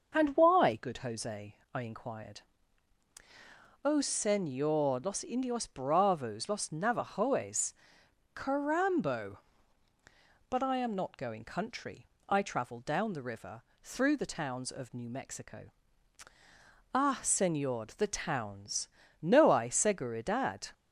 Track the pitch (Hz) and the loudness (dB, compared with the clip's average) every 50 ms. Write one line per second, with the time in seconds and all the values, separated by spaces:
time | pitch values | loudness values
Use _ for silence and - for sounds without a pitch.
0 | _ _ - 311 311 285 277 - 330 339 359 370 311 131 110 - - 127 117 - | _ _ 2 4 4 4 8 8 8 10 10 8 6 6 2 0 -6 -8 -8 -6
1 | - 123 113 110 - 120 107 101 104 104 - _ _ _ - 135 120 113 113 - | -6 -6 -6 -4 -4 -6 -6 -6 -10 -14 -18 _ _ _ -6 -6 -6 -6 -10 -10
2 | - 127 113 110 107 107 104 - _ _ _ _ _ _ _ _ _ _ _ _ | -10 -10 -10 -10 -12 -14 -18 -20 _ _ _ _ _ _ _ _ _ _ _ _
3 | _ _ _ - _ _ - - - - - - - - - _ - - 302 294 | _ _ _ -20 _ _ -20 -20 -20 -20 -20 -20 -20 -20 -20 _ 0 2 2 4
4 | 262 - - - - 214 208 208 185 151 127 127 147 151 156 151 147 139 131 127 | 2 2 -2 0 2 2 2 2 2 -2 0 0 2 4 4 4 4 4 2 2
5 | 127 190 202 - - - 226 247 262 247 240 226 - - _ - 127 135 156 180 | -2 -4 -4 -4 -6 -4 -4 -2 -2 -2 -2 -4 -6 -8 _ -6 0 2 4 4
6 | 202 202 185 151 131 113 104 110 117 - 208 202 - - 156 156 185 233 240 147 | 6 4 2 0 -2 -6 -6 -6 -4 -4 -4 -4 -4 -6 -6 -2 -2 -2 0 -2
7 | 123 - - - 208 269 254 147 104 98 104 - - - - _ _ - - _ | -4 -6 -2 -2 0 0 0 -2 -2 -4 -4 -4 -4 -4 -8 _ _ -20 -20 _
8 | _ _ _ _ _ _ _ - - 269 277 285 285 294 311 339 370 392 370 311 | _ _ _ _ _ _ _ -8 -4 -2 -2 0 0 0 0 2 2 2 2 2
9 | 165 143 127 113 104 98 95 - _ _ _ _ _ _ _ _ _ _ _ _ | 0 0 -2 -2 -6 -10 -12 -14 _ _ _ _ _ _ _ _ _ _ _ _
10 | _ - _ _ _ _ _ _ _ _ 262 247 262 262 262 254 247 233 208 190 | _ -20 _ _ _ _ _ _ _ _ -2 -2 0 0 0 -2 -2 -2 -2 -4
11 | 165 - - - 135 120 110 110 113 - - - - - - - - 113 98 120 | -4 -6 -6 -8 -8 -8 -8 -8 -12 -8 -6 -6 -6 -6 -8 -12 -12 -12 -12 -12
12 | - _ _ _ _ - 202 196 196 - - 139 123 - 120 120 123 - 147 170 | -20 _ _ _ _ 0 0 0 0 0 -2 -4 -4 -4 -8 -10 -4 -2 0 0
13 | 214 226 185 147 120 123 113 - - 92 104 - _ _ _ _ _ - - - | 0 -2 -4 -6 -6 -8 -8 -8 -10 -14 -14 -14 _ _ _ _ _ -14 -2 2
14 | 262 285 302 262 190 - - - 156 135 127 127 127 - - 135 135 - - 123 | 2 2 2 2 -2 -6 -4 -4 -4 -4 -4 -6 -8 -8 -8 -10 -10 -10 -8 -10
15 | 120 117 120 135 - - - - 120 - - 107 98 104 _ _ _ _ _ _ | -8 -6 -8 -8 -8 -10 -14 -14 -14 -14 -16 -16 -18 -18 _ _ _ _ _ _
16 | _ _ _ - - - _ _ - - - - - - - _ _ _ - 254 | _ _ _ -20 -20 -20 _ _ -20 -20 -20 -20 -20 -20 -20 _ _ _ 0 2
17 | 277 285 254 - - - - - 202 180 160 147 139 135 123 117 107 - - - | 2 2 0 0 0 -2 2 2 2 2 2 0 -2 -2 -2 -4 -6 -10 -2 -2
18 | 214 202 - - - - 147 127 110 101 101 98 101 107 - - - _ _ _ | -2 -2 -2 -6 -4 -2 -2 -2 -4 -6 -10 -14 -12 -8 -6 -6 -6 _ _ _
19 | - _ _ _ - 160 226 151 - 226 151 123 117 123 - - - 208 196 180 | -20 _ _ _ 0 6 8 8 8 8 6 4 2 0 -2 2 2 2 2 0
20 | 135 120 113 113 117 - 202 262 262 - 95 - - - - _ _ _ | -4 -6 -4 -6 -2 -2 -2 0 0 -2 -4 -6 -12 -14 -16 _ _ _